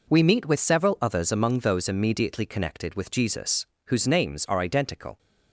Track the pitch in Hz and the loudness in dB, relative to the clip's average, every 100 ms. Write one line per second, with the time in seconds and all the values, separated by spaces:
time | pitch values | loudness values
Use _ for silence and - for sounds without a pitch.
0 | _ 160 165 233 151 147 - 165 196 - | _ 4 6 4 2 -2 2 2 2 0
1 | 117 90 85 104 113 127 113 92 90 98 | 0 0 0 0 0 2 0 0 -2 0
2 | 110 110 113 - 107 104 82 - 85 101 | 0 0 -2 -4 -6 -2 -4 -4 -8 -6
3 | 90 - 113 - 50 - - _ - 123 | -4 -2 -2 -2 -4 -6 -6 _ -4 -2
4 | 120 170 95 73 - 95 90 139 139 - | 2 0 0 -6 -4 -2 0 -2 -2 -8
5 | - - _ _ _ | -14 -16 _ _ _